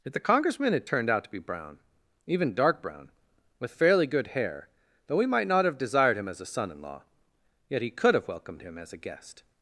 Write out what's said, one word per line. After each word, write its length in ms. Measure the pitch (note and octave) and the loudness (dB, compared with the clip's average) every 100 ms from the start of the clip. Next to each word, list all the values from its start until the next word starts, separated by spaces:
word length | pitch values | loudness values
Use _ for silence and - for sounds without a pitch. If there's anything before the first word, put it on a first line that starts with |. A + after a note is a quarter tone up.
If 100 | C3 | -6
the 60 | - | -4
Congressman 540 | - B3 D#4+ - C#4 | 2 4 4 0 0
had 140 | D3+ - | 0 0
turned 240 | C3+ A#2 | 0 2
out 140 | A2 - | 0 -2
to 40 | |
be 100 | G2 | -12
brown, 400 | E2+ E2+ D#2 C#2+ _ _ _ _ - | -8 -8 -8 -18 _ _ _ _ -4
even 280 | F3 D#3 | 0 0
dark 280 | G2 D3 - | 2 2 2
brown, 300 | F2+ D2 C2+ _ _ _ _ _ | -8 -12 -20 _ _ _ _ _
with 120 | B2 | -10
fairly 360 | - E3 F#3+ D3 | 2 4 6 4
good 200 | C#3+ A#2+ | 0 -2
hair, 420 | C#3 G2+ C#2+ - _ _ _ - | -4 -4 -6 -16 _ _ _ -4
though 120 | D#3 | -2
he 60 | B3+ | 2
might 220 | A#3+ G3 | 0 2
not 180 | F#3 F#3 | 2 2
have 120 | C3+ | 0
desired 380 | B2 C#3 C3 G#2 | 0 4 4 2
him 120 | G2 | -4
as 120 | F2 | -10
a 60 | F2+ | -8
son 260 | - G2 | -6 -6
in 100 | D2+ | -8
law, 220 | D2 C#2+ _ _ _ _ _ _ _ | -12 -14 _ _ _ _ _ _ _
yet 120 | C3+ | -4
he 80 | A#2 | -4
could 240 | - A#3+ | 2 4
have 140 | C#3+ - | 4 -2
welcomed 340 | E2+ - D#2 | -10 -12 -16
him 160 | F2+ E2 | -14 -14
as 160 | E2 | -14
a 40 | E2+ | -12
guest. 460 | F#2+ D#2 - - _ _ | -12 -12 -16 -20 _ _